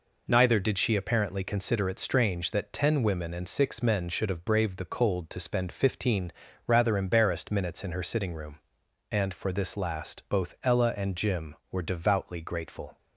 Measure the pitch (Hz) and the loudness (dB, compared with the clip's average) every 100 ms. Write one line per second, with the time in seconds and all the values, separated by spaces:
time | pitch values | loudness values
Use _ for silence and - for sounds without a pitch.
0 | _ _ - 123 127 110 101 101 - 104 | _ _ 0 4 6 4 2 -2 0 0
1 | - 117 101 95 92 101 - 113 95 - | 2 0 0 -4 -4 -2 0 2 0 -2
2 | - - 110 87 87 104 - - 147 151 | 0 2 2 0 -2 -2 -4 -2 0 2
3 | 113 92 85 85 90 - 139 - 120 101 | 2 0 -2 -2 -2 0 0 2 2 2
4 | 87 - 98 85 - 110 110 92 92 - | -2 -2 -2 -2 2 2 2 -2 -8 0
5 | 117 90 82 98 - 98 92 - 131 - | 0 0 -4 -4 -2 0 -4 2 0 2
6 | 127 104 90 - - - - 117 117 101 | 0 0 -2 -10 -20 -14 2 4 4 0
7 | 95 117 107 85 - 104 90 - 92 90 | 2 2 2 0 0 0 0 -2 -4 -4
8 | 87 113 95 80 76 73 _ _ _ _ | -2 -2 -2 -6 -10 -14 _ _ _ _
9 | _ 104 98 - 98 92 92 - 90 80 | _ 0 0 -2 -2 0 0 0 -2 -2
10 | - - _ 98 90 - 127 123 117 101 | -4 -6 _ -2 -2 -4 0 2 2 0
11 | 98 90 107 90 78 - _ 92 82 87 | -4 0 -2 -2 -4 -14 _ -6 -4 0
12 | 95 98 - 85 80 85 82 - 71 - | 2 2 -2 -10 -6 -6 -6 -12 -14 -16
13 | _ | _